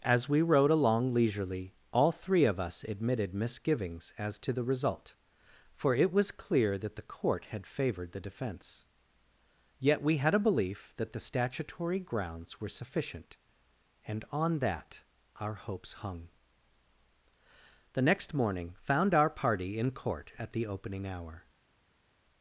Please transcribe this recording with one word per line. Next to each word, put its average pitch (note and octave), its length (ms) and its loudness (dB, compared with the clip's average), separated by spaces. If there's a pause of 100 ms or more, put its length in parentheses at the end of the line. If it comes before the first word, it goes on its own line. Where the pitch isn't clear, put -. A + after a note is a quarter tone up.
As A#2+ 240 4
we D3 140 4
rode D3 300 6
along B2+ 420 4
leisurely, G2 640 0 (180)
all C#3 180 6
three F#3 320 2
of G2 160 4
us F2 260 -4
admitted G#2+ 500 -2
misgivings G2 800 -4
as G#2 220 -6
to - 120 -4
the B2 120 -2
result, B2+ 500 -2 (640)
for C3+ 180 2
it D3+ 180 4
was F#3+ 200 2
clear G#2+ 480 2
that G2+ 160 -6
the - 80 -12
court - 420 -2
had G2+ 220 -8
favored F#2 440 -4
the F#2+ 100 -8
defense. - 640 -10 (920)
Yet C#3 240 2
we D3+ 160 2
had D3 160 2
a G#3 60 2
belief B2 580 0
that A2+ 160 -4
the A2+ 60 -6
statutory E3 800 -4
grounds F2 600 -6
were G#2 100 -6
sufficient, - 680 -8 (720)
and A2 240 -6
on D#3+ 280 0
that F#2+ 420 -4 (380)
our G#2+ 140 -4
hopes - 400 -8
hung. F2 360 -10 (1600)
The C3+ 80 0
next C3+ 320 2
morning F#2 460 -2
found F3 340 2
our D#3 160 6
party G#2 480 -2
in B2 140 0
court - 480 -6
at A2+ 140 -8
the A2+ 120 -2
opening G2 400 -6
hour. F2 380 -10 (960)